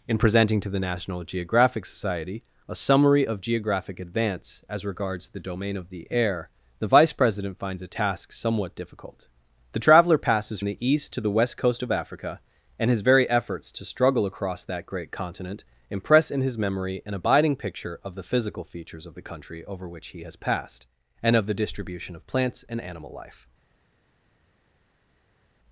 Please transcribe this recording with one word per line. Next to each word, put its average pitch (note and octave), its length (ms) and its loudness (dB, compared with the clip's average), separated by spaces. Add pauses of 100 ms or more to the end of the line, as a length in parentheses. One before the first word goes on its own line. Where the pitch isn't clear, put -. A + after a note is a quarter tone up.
In A2 100 0
presenting A2 440 4
to G2+ 80 -6
the G2 100 -2
National F2+ 440 -4
Geographic F#2+ 640 2
Society F2+ 580 -6 (240)
a G2 80 -8
summary C#3+ 500 4
of G#2 160 -4
geographic G2+ 580 -2
advance G2+ 720 -4
as G2+ 160 -6
regards F#2+ 440 -4
the G2+ 100 -12
domain F#2+ 380 -6
of F2+ 120 -10
the F#2 200 -12
air, G2+ 400 -2 (300)
the A2 80 -4
Vice D3 260 8
president G2+ 460 0
finds F#2 220 -6
a F#2 60 -12
task G2 440 -4
somewhat G#2+ 440 -2
difficult. - 520 -14 (460)
The - 60 -2
traveler E3 380 8
passes G#2+ 480 0
the G2+ 160 -2
east C#3 340 0
to A#2 60 -4
the G#2+ 100 0
west A2+ 260 2
coast B2 260 0
of A#2+ 80 -6
Africa, F2 500 -6 (380)
and A#2+ 120 2
his A2+ 100 4
very B2+ 280 6
efforts A2 440 -2
to - 120 -12
struggle B2+ 420 2
across F#2 380 -4
that F2 220 -6
great F2 240 -6
continent, F2+ 540 -8 (260)
impress D3+ 400 4
in C#3 120 -2
his B2 160 -2
memory F#2+ 480 -2
an G2+ 80 -6
abiding C3+ 420 2
picture F2 480 -8
of F#2 100 -8
the F#2 80 -10
physical G#2+ 420 -2
features E2+ 420 -14
of E2 80 -16
the F2+ 80 -14
country E2 420 -12
over F#2 240 -10
which E2+ 200 -14
he E2+ 140 -14
has D#2+ 140 -12
passed, - 500 -4 (360)
and A#2 120 4
of G#2+ 120 2
the G#2 80 -2
distribution F2+ 600 -6
of - 120 -16
plants B2+ 420 -2
and A2+ 120 -6
animal D#2 320 -12
life. - 360 -16 (2250)